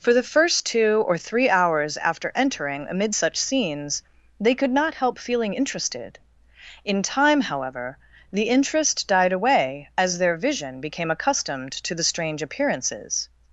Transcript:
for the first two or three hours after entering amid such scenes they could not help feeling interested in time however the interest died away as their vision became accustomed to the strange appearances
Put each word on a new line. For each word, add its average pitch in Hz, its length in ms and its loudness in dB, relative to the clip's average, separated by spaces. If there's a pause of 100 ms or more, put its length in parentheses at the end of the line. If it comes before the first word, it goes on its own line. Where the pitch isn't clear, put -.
for 240 140 4
the 247 80 4
first 330 420 2
two 220 420 4
or 180 80 2
three 233 320 0
hours 165 480 2
after - 380 -4
entering 147 560 -2
amid 208 260 -2
such 165 240 0
scenes 147 680 -4 (340)
they 226 160 2
could 262 160 0
not 294 240 0
help 247 240 -2
feeling 233 360 -2
interested 139 680 -6 (640)
in 196 180 0
time 294 380 4
however 131 580 -4 (320)
the 208 200 -2
interest 277 580 2
died 185 240 4
away 165 640 0
as 185 220 0
their 175 180 2
vision 143 460 -4
became 160 280 -4
accustomed 147 640 -2 (120)
to - 100 -6
the 170 80 -4
strange 156 400 -2
appearances 147 880 -4 (240)